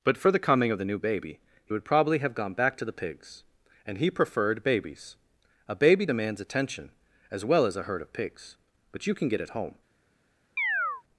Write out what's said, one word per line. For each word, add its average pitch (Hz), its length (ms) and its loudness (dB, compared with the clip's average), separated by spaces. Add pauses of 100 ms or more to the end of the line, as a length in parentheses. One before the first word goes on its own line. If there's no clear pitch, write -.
But 135 140 2
for 190 140 4
the 190 80 0
coming 127 320 4
of 101 80 -2
the 95 60 -4
new 101 120 -2
baby, 87 420 -4 (240)
he 107 120 -4
would 107 140 -2
probably 151 340 2
have 131 160 -4
gone 101 200 -6
back 127 240 0
to 127 60 -6
the 110 80 -6
pigs. - 520 -12 (420)
And 98 120 -6
he 165 120 2
preferred 110 540 0
babies. 92 520 -2 (520)
A 107 80 -6
baby 185 300 6
demands 110 360 -2
attention 113 500 -4 (400)
as 101 160 -6
well 147 200 6
as 92 100 -2
a 92 80 -6
herd 92 180 -6
of - 100 -14
pigs, - 460 -8 (340)
but - 160 -6
you 208 60 0
can 160 140 -2
get 107 140 0
it - 80 -8
home. 101 260 -6 (1400)